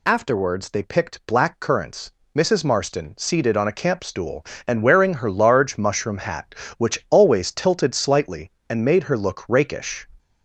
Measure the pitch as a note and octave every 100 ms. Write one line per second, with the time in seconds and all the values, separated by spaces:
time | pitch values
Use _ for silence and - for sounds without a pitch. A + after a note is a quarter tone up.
0 | - A#3 - G#2+ F#2 F#2 - G#2 - E3+
1 | E3+ - - A2+ D#3+ _ - B2 C2+ -
2 | - _ _ C#3+ - G#3 D3+ G#2+ - F2+
3 | D2+ - - E3+ A#2+ G#2 G#2 - F3 F#3
4 | - - E2 - - - - A#2 A2+ F#3
5 | F#3+ D3+ A#2+ F#2+ A2 B2+ C#3 - G#2 G2
6 | A2+ G2 - D#2 - - - - A2+ -
7 | _ E3+ G3+ G#2 F2+ - F#3 F3+ C#3 -
8 | - C#3 - E2 D#2 _ _ A#2 A#2 F#3
9 | C#3+ B2+ G2 - - B2 D3 - - -
10 | - - _ _